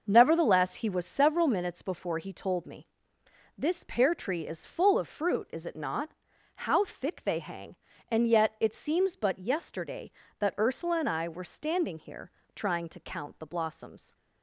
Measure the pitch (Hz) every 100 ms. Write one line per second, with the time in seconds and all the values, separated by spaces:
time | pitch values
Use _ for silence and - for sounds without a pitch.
0 | - 214 254 330 285 185 185 - 220 180
1 | 175 - 294 311 320 196 180 - - 180
2 | 180 165 190 180 190 180 165 117 - _
3 | _ _ _ _ _ - 277 359 - -
4 | 269 349 - 175 156 165 - - 392 349
5 | 165 - 330 233 - 165 160 156 143 156
6 | 311 _ _ _ _ - - 311 403 -
7 | 285 - - 170 151 101 95 180 _ -
8 | _ 226 233 220 214 _ 220 - - 330
9 | 381 - 196 180 185 302 - - 156 123
10 | - - - _ 202 - 226 254 349 339
11 | 262 160 170 165 175 - 302 359 247 160
12 | - - - _ _ - 202 170 170 165
13 | - 180 147 - 156 170 160 - 104 82
14 | - - _ _